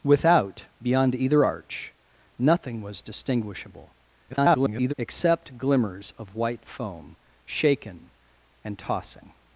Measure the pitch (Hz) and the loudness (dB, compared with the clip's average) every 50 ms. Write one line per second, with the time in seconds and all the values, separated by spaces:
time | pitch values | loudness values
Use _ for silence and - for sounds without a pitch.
0 | - 139 143 139 - 165 175 147 101 98 - - - _ _ _ 117 123 123 131 | 6 4 4 6 6 4 4 4 4 0 -8 -16 -20 _ _ _ -2 0 2 4
1 | 135 131 120 117 131 131 147 147 135 95 82 85 - - - - - - _ _ | 4 2 2 0 0 2 4 4 4 4 0 -4 -12 -14 -14 -14 -14 -16 _ _
2 | _ _ _ _ _ _ _ - 120 143 165 - - 131 117 110 104 101 101 - | _ _ _ _ _ _ _ 2 4 4 4 2 0 -8 -8 -8 -8 -10 -12 -12
3 | - - 107 - - - 127 120 107 104 98 - - 98 90 80 76 - _ _ | -12 -12 -12 -8 -4 -2 -2 -2 -2 -4 -10 -12 -14 -16 -18 -20 -20 -20 _ _
4 | _ _ _ _ _ _ - - 139 165 160 127 135 117 107 117 127 127 147 - | _ _ _ _ _ _ -2 2 4 4 4 4 2 0 0 -2 -2 -2 -2 -6
5 | 120 - - - - 170 170 - _ - 131 117 127 139 139 131 113 101 90 98 | -6 -6 -4 0 2 2 2 0 _ -20 -12 -4 0 2 2 2 2 0 -4 -10
6 | 101 - - - 110 92 98 110 117 117 120 117 _ - - - 123 101 87 82 | -12 -14 -12 -14 -16 -12 -4 -4 -4 -4 -4 -6 _ -18 -12 -10 -10 -10 -10 -12
7 | 73 76 85 _ _ _ _ _ _ - - - - 147 143 - - 104 90 85 | -16 -18 -20 _ _ _ _ _ _ -10 -6 0 2 2 2 2 -4 -16 -16 -16
8 | 82 - _ _ _ _ _ _ _ _ _ _ _ 107 104 - - - 113 92 | -20 -20 _ _ _ _ _ _ _ _ _ _ _ -10 -10 -8 -4 -4 -4 -4
9 | - - - - - - _ _ _ _ _ | -4 -10 -18 -18 -20 -20 _ _ _ _ _